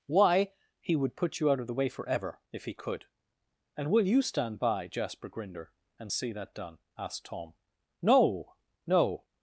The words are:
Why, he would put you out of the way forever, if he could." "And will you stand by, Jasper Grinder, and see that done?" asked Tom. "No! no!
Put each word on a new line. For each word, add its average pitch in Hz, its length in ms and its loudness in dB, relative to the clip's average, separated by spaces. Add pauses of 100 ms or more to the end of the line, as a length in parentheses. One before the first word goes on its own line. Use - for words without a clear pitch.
Why, 190 460 4 (260)
he - 160 0
would 135 200 0
put - 240 -2
you 151 100 4
out 139 100 4
of 120 80 -6
the 120 60 -6
way 131 160 0
forever, 104 500 -4 (120)
if - 140 -10
he 104 80 -6
could." - 320 -6 (720)
"And 147 140 -2
will 202 160 4
you 240 140 4
stand 117 380 -2
by, 104 280 0
Jasper 104 420 -6
Grinder, 90 420 -8 (280)
and 107 120 -8
see 120 240 -4
that 101 200 -8
done?" 85 240 -10 (200)
asked - 280 -8
Tom. 85 280 -10 (480)
"No! 170 540 2 (320)
no! 139 360 2 (200)